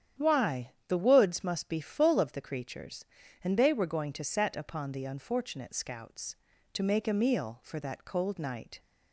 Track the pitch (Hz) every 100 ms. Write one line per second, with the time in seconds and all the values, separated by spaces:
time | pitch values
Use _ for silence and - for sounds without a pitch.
0 | _ - 302 294 196 127 123 _ _ 180
1 | 202 269 190 175 180 170 - 160 - -
2 | 320 285 139 143 - 127 120 - - -
3 | - _ - _ 180 196 277 269 170 160
4 | 147 - - - 214 - 147 160 139 135
5 | 135 139 - 247 240 135 120 - - 120
6 | 113 - - - _ _ _ - 196 208
7 | 214 147 247 220 113 120 - 151 139 -
8 | - 180 190 185 143 117 - - _ _
9 | _